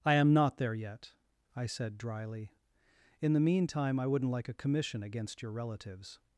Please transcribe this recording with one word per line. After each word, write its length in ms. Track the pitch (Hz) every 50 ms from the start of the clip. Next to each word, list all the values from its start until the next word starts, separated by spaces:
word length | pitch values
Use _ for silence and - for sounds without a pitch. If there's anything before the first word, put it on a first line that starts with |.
| _
"I 120 | 156 147
am 180 | 147 147 147 151
not 240 | 151 147 135 -
there 160 | - 131 113 110
yet," 380 | 110 110 101 104 117 - - _ _ _ _ _ _ _ _ _
I 100 | 123 123
said 320 | 113 - - 120 110 104
dryly. 560 | 104 117 117 110 110 110 110 113 110 107 104 _ _ _ _ _ _ _ _ _ _ _ _ _ _
"In 120 | - 151 156
the 60 | 147
meantime 600 | 151 165 180 190 180 - - 151 139 135 131 131
I 80 | 127
wouldn't 240 | 135 139 139 131 127
like 160 | 123 123 117
a 60 | - 120
commission 500 | - - 139 139 156 143 - - 110 101
against 380 | 107 101 117 110 107 - -
your 100 | - 110
relatives." 680 | 107 117 117 117 110 101 - 107 92 95 98 - - _ _ _ _